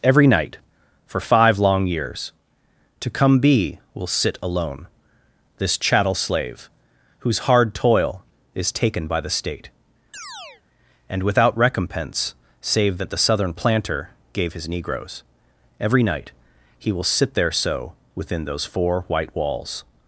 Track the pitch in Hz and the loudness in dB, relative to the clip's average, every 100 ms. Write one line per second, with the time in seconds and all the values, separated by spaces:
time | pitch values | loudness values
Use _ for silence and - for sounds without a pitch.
0 | 127 135 139 92 69 - _ _ _ _ | 6 6 6 6 0 -10 _ _ _ _
1 | _ 95 - 113 113 101 101 95 95 80 | _ -8 2 6 6 6 4 4 0 -2
2 | 65 - - _ _ _ _ _ _ _ | -6 -10 -14 _ _ _ _ _ _ _
3 | 120 - 135 135 139 131 80 - _ - | -10 2 4 6 6 4 2 -6 _ -12
4 | 90 - 104 - 92 87 80 69 - _ | -6 -2 -2 -2 -4 -2 -4 -8 -16 _
5 | _ _ _ _ _ _ 95 - - 113 | _ _ _ _ _ _ -4 -2 0 2
6 | 98 95 - 85 64 58 - _ _ _ | 2 -2 -2 -2 -4 -12 -20 _ _ _
7 | _ _ 120 107 - 123 113 - 123 107 | _ _ -2 -2 4 4 4 0 2 2
8 | 76 92 _ _ _ - 90 - 113 92 | 2 -4 _ _ _ -6 -6 -2 -2 -2
9 | 80 82 78 - - 76 - _ _ _ | -2 -4 -2 -6 -6 -10 -16 _ _ _
10 | _ - 1077 880 659 494 _ _ _ _ | _ -18 -16 -16 -18 -20 _ _ _ _
11 | _ 95 95 101 117 113 123 - 87 85 | _ -4 0 2 2 2 0 0 -6 -6
12 | 76 - - - _ _ - 113 104 92 | -8 -8 -8 -10 _ _ -4 0 0 -2
13 | 95 92 - 107 92 82 123 110 - 73 | -6 -4 0 0 -2 -2 0 0 -2 -6
14 | - _ _ - 85 80 82 87 80 64 | -8 _ _ -4 -4 -6 -6 -6 -6 -8
15 | - - _ _ _ _ _ _ 104 127 | -8 -18 _ _ _ _ _ _ 0 2
16 | 110 73 - _ _ _ _ _ 110 90 | 2 -2 -8 _ _ _ _ _ -4 -4
17 | 90 - 135 - 85 - 87 71 62 - | -2 -2 -2 0 -2 -2 -4 -4 -8 -16
18 | _ - 90 85 73 73 - 95 87 90 | _ -10 -6 -6 -6 -8 -6 -2 0 -2
19 | - 80 80 87 73 64 - - - _ | -2 -4 -2 -4 -4 -4 -8 -14 -16 _